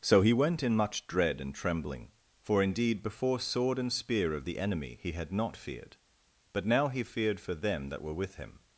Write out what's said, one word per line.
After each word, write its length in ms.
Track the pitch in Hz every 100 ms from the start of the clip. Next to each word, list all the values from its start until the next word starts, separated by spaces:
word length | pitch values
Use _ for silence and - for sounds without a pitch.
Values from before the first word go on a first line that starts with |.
So 200 | - 101
he 120 | 104
went 300 | 120 151 165
in 120 | 127
much 320 | 110 104 - -
dread 320 | 90 82 69
and 140 | 69
trembling. 580 | 69 90 82 76 65 55 _ _ _
For 220 | - 101
indeed 400 | 98 95 117 110
before 360 | 107 - 127 127
sword 380 | - 123 127 127
and 160 | 123
spear 400 | - - 113 85
of 120 | 76
the 120 | 69 -
enemy 420 | 101 87 65 60
he 100 | 90
had 220 | 85 80
not 240 | 98 113 -
feared, 400 | - 62 - - _ _ _ _ _
but 120 | 104
now 220 | 95 123 147
he 160 | 131
feared 380 | 113 - 110 98
for 120 | -
them 360 | 82 104 82 69
that 120 | 71
were 120 | 78
with 240 | 78 95 -
him. 240 | 57 - _